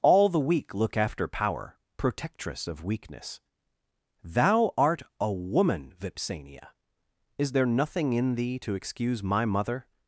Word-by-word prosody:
All 200 +2 +8
the 170 -4 +2
weak 155 +2 0
look 110 +3 -1
after 105 0 +1
Power, - - -3 0.2
protectress - - -4
of 80 -2 -8
weakness. 105 +4 -7 0.8
Thou 210 - +4
art 160 +3 +3 0.2
a 105 - 0
woman, 90 - 0
Vipsania! 70 -2 -8 0.7
is 140 -2 -1
there 135 -2 +4
nothing 140 +3 +1
in 125 +1 +1
thee 120 +2 -2
to 110 -5 -4
excuse 120 +3 -3
my 100 +4 +2
mother 115 +4 -2
120 Hz, 135 wpm, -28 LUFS, 100-145 Hz, 0.8 s, All